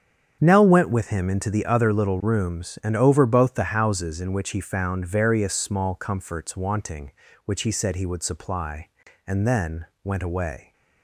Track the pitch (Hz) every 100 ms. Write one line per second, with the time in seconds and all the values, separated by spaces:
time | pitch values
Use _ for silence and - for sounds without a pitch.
0 | _ _ _ _ 151 196 208 180 151 113
1 | - 101 90 98 104 104 - 117 113 104
2 | 101 92 101 113 90 85 85 - 110 107
3 | 135 143 123 123 127 - 90 110 110 95
4 | 85 80 92 98 98 101 - 98 90 92
5 | 90 107 110 113 98 - - 101 95 92
6 | - 95 - 82 - - 95 104 - 76
7 | 73 _ _ _ - 98 113 98 104 90
8 | 92 87 - 87 - 92 78 76 82 _
9 | - _ - 98 107 123 80 80 85 _
10 | 98 98 87 90 85 65 _ _ _ _